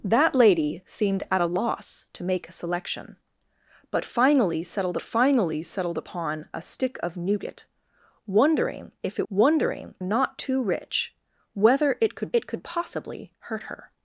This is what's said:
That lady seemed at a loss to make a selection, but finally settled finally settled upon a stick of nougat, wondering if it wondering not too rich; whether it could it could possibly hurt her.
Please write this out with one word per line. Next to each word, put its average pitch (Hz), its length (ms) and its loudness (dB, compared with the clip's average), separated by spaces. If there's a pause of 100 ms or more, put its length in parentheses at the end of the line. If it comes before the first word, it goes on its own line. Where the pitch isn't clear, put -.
That 233 300 2
lady 180 520 4
seemed 196 440 -2
at 185 120 2
a 175 40 2
loss - 680 -2
to 185 100 -10
make 185 240 -2
a - 40 -10
selection, - 640 -6 (760)
but 175 140 -2
finally 233 600 2
settled 180 360 -2
finally 226 640 2
settled 175 340 -4
upon 160 560 -6
a 165 80 -8
stick - 420 -2
of 175 140 -4
nougat, 185 500 -4 (600)
wondering 214 680 2 (100)
if - 160 -4
it 202 100 0
wondering 220 720 2
not 214 380 -2
too 262 240 -2
rich; - 520 -2 (380)
whether 254 480 4
it 220 140 2
could - 180 -6
it 233 140 2
could - 160 -8
possibly - 760 -8
hurt - 240 -8
her. - 260 -14 (140)